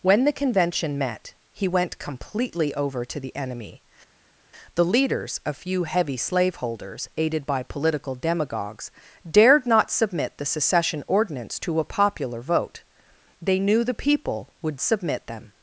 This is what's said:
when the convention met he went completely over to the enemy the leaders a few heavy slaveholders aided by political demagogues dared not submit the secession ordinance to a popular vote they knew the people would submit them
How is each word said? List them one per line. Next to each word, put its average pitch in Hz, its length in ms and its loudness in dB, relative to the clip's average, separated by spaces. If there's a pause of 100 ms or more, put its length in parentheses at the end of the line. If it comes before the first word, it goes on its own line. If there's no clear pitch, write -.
when 208 240 4
the 285 80 4
convention 175 640 0
met - 380 -2 (160)
he - 160 -2
went 180 320 0
completely 160 720 -4
over 139 320 -2
to 147 140 -8
the 131 160 -8
enemy 120 480 -8 (920)
the 170 100 4
leaders 175 640 0
a 147 60 -2
few 185 320 -4
heavy 156 340 0
slaveholders 120 920 -4 (120)
aided 156 260 0
by 135 180 -2
political 143 520 -2
demagogues 127 760 -4 (400)
dared 240 360 8
not 226 240 4
submit 175 480 -2
the 143 80 -4
secession 160 600 0
ordinance 170 520 -2
to 160 200 -2
a 156 60 0
popular 131 560 -2
vote 139 420 -2 (600)
they 190 160 2
knew 208 260 4
the 240 80 0
people 139 720 -2
would 151 180 -4
submit 180 480 -2
them 110 240 -12 (100)